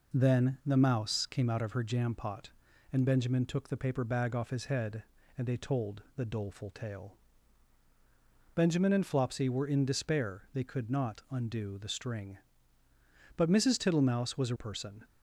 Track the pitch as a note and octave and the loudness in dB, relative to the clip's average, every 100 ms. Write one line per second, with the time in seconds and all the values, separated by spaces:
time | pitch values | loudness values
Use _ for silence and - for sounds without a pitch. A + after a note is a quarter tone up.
0 | _ C3+ C3 B2+ B2+ C3 C#3+ C3 C3 A#2 | _ 4 6 6 4 0 2 4 6 4
1 | G#2+ - - - A#2+ A2+ A2+ B2+ A2 B2 | 0 -4 -2 0 0 0 -2 -4 -2 0
2 | A#2+ A2+ G#2+ G2 - - _ _ - C3 | -2 -2 -6 -8 -14 -20 _ _ -4 0
3 | B2+ C3 A#2+ B2+ B2+ C#3 - B2+ C3 B2+ | 4 4 2 0 0 -4 -6 -4 -4 -2
4 | A#2 B2 A#2+ A#2+ A2+ B2 - C3+ A2 A2 | -2 -2 -2 -4 -4 -6 -4 -4 -4 -8
5 | - _ _ - B2 A#2+ - C3+ G#2 G2+ | -14 _ _ -6 -4 -4 -2 -2 -2 -8
6 | - - A#2 A2+ G2+ - G#2 - A2+ G2 | -12 -8 -6 -4 -6 -8 -14 -10 -10 -10
7 | G2+ - _ _ _ _ _ _ _ _ | -14 -18 _ _ _ _ _ _ _ _
8 | _ _ _ _ _ - E3+ E3+ F#3+ G3 | _ _ _ _ _ 2 2 4 4 2
9 | - C#3+ B2+ - C3 B2+ C#3+ C#3 C3+ C3+ | 2 0 0 0 0 0 0 2 2 0
10 | - D#3 A2 F#2 - C3 B2+ C3 A2 C#3 | 0 -2 -2 -6 -8 -8 -4 -6 -2 -2
11 | B2 G#2 _ C3 A#2 A2+ G2+ G2 G#2 - | -2 -6 _ -6 -4 -4 -6 -8 -8 -8
12 | C3 A2+ G2 G2+ _ _ _ _ _ _ | -6 -6 -8 -16 _ _ _ _ _ _
13 | _ _ - - E3 G#3 C4 A#3+ G3 D#3+ | _ _ -18 0 4 6 4 2 4 4
14 | C3 A#2+ B2 - B2 A#2+ A2 G2 G#2 G2+ | 4 2 -2 -2 -2 -2 -6 -8 -10 -14
15 | - _ | -20 _